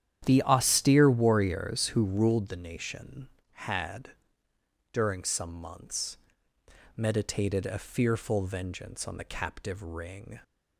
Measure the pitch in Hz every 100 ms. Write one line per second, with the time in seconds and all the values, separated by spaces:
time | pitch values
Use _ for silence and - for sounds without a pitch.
0 | _ _ - 131 - 131 - - 139 139
1 | 143 120 117 107 98 87 92 - - 120
2 | 98 98 110 113 98 90 87 85 - -
3 | - - 127 _ _ - - 95 85 101
4 | - _ _ _ _ _ _ _ _ 120
5 | 107 92 - - 85 85 82 - - -
6 | - - _ _ _ _ _ - - -
7 | 110 107 - - 101 98 101 104 - -
8 | 120 113 - 107 95 95 92 90 - -
9 | - 92 - - 85 - 104 95 85 82
10 | 85 98 110 117 _ _ _